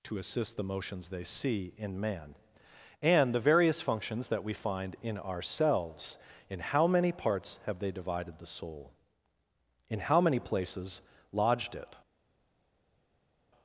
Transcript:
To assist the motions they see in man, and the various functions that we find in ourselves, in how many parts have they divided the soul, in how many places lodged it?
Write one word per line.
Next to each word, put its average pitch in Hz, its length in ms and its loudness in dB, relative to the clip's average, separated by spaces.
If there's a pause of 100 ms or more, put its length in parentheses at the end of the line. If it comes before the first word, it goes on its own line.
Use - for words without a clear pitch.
To 110 140 -6
assist 107 400 -4
the 104 60 -4
motions 95 460 -6
they 90 140 -6
see 98 540 -2
in 98 220 -6
man, 90 360 -4 (680)
and 147 320 4
the 123 40 2
various 160 420 6
functions 113 480 -2
that 101 140 0
we 104 100 -4
find 95 500 -2
in 113 140 -4
ourselves, 92 1000 0 (320)
in 95 100 -6
how 151 280 2
many 180 240 4
parts 104 540 -2
have 98 140 -2
they 98 120 0
divided 87 480 -4
the 85 80 -12
soul, 76 460 -10 (960)
in 110 100 -2
how 160 220 4
many 151 180 4
places 92 600 -4 (300)
lodged 113 440 2
it? - 200 -12 (1700)